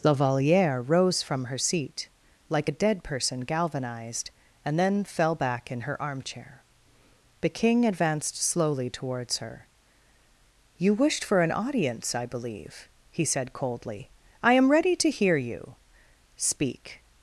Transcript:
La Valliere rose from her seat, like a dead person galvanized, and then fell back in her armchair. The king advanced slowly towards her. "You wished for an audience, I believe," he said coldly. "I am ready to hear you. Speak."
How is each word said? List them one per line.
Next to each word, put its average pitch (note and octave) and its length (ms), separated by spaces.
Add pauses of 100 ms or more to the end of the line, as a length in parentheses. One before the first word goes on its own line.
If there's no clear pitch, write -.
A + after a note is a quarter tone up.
La D3+ 120
Valliere C#3 640
rose E3+ 400
from C3 240
her B2+ 140
seat, - 500 (400)
like D#3 220
a C#3+ 100
dead G3+ 240
person B2+ 380
galvanized, B2+ 880 (340)
and D3+ 140
then G3 240
fell E3 320
back B2 380
in A#2+ 80
her C3+ 200
armchair. C3 640 (760)
The E3+ 80
king A#3 360
advanced D#3+ 560
slowly D3 480
towards B2+ 500
her. A2+ 280 (1080)
"You G3+ 180
wished C#4+ 300
for F#3+ 160
an E3 100
audience, G3 640
I A#2+ 120
believe," A#2 600 (220)
he E3 140
said C3 280
coldly. A#2 560 (320)
"I A#3 120
am C4 180
ready E4 240
to D#4+ 160
hear F#3 260
you. A#2+ 380 (600)
Speak." - 680 (200)